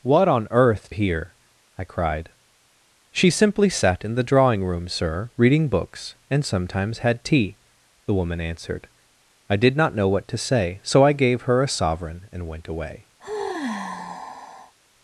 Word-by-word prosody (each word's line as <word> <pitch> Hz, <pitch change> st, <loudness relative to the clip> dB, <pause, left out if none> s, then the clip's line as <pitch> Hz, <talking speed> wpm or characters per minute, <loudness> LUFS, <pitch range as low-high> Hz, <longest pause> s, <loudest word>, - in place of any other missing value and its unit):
“What 155 Hz, +9 st, +5 dB
on 120 Hz, -11 st, +2 dB
earth 120 Hz, -4 st, +3 dB
here?” 85 Hz, -5 st, -4 dB, 0.4 s
I 95 Hz, -, -9 dB
cried. 80 Hz, -3 st, -5 dB, 0.8 s
“She 185 Hz, -, +4 dB
simply 205 Hz, +4 st, +3 dB
sat 95 Hz, -, +1 dB
in 110 Hz, +2 st, -5 dB
the 125 Hz, +1 st, 0 dB
drawing 130 Hz, -6 st, +4 dB
room, 90 Hz, -1 st, -5 dB
sir, 90 Hz, +5 st, -4 dB
reading 145 Hz, +6 st, +4 dB
books, -, -, -5 dB
and 140 Hz, +2 st, +1 dB
sometimes 95 Hz, 0 st, -4 dB
had 120 Hz, 0 st, -1 dB
tea,” 120 Hz, -, +1 dB, 0.5 s
the 105 Hz, -, -1 dB
woman 85 Hz, -3 st, -3 dB
answered. 85 Hz, 0 st, -8 dB, 0.6 s
I 100 Hz, -, +2 dB
did 125 Hz, +6 st, +4 dB
not 160 Hz, 0 st, +2 dB
know 100 Hz, -3 st, +1 dB
what 95 Hz, -1 st, -1 dB
to -, -, -6 dB
say, 90 Hz, +3 st, -1 dB
so 135 Hz, -1 st, +5 dB
I 145 Hz, -, +6 dB
gave 125 Hz, -4 st, +1 dB
her 125 Hz, 0 st, +2 dB
a 140 Hz, -, 0 dB
sovereign 85 Hz, 0 st, -4 dB
and 90 Hz, -2 st, -11 dB
went 80 Hz, +2 st, -13 dB
away. 80 Hz, +6 st, -10 dB
105 Hz, 155 wpm, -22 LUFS, 90-130 Hz, 0.8 s, I